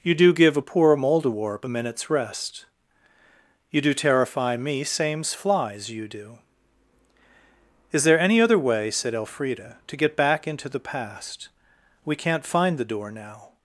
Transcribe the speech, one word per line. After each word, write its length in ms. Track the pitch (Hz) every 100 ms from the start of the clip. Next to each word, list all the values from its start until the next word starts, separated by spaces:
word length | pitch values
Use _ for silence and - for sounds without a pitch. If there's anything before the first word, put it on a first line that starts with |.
You 120 | 170
do 180 | 165 180
give 240 | 165 165 143
a 40 |
poor 360 | - 180 160 147
Mouldiwarp 680 | 135 160 139 107 107 104
a 60 | 131
minute's 420 | 120 120 117 -
rest. 560 | 151 110 98 - - - _ _ _ _ _ _ _ _ _ _
You 100 | 147
do 120 | 143
terrify 640 | 139 151 131 123 - 123 120
me 260 | 139 139
same's 500 | 147 - 156 156 156
flies, 560 | - 196 196 113 104 101
you 180 | 113 107
do." 320 | 107 104 120 _ _ _ _ _ _ _ _ _ _ _ _ _ _ _
"Is 120 | 156
there 160 | 156 160
any 220 | 185 226
other 160 | 226 214
way," 340 | 131 110 107
said 220 | - 123
Elfrida, 640 | 113 110 - 139 117 - - -
"to 80 | 139
get 200 | 151 -
back 300 | 143 151 -
into 220 | 151 139
the 120 | 131
past? 720 | - 139 107 104 - - - _ _ _ _ _
We 120 | - 151
can't 300 | 170 160 -
find 320 | 170 180 156
the 80 | 113
door 240 | 107 104
now." 400 | 110 104 107 - _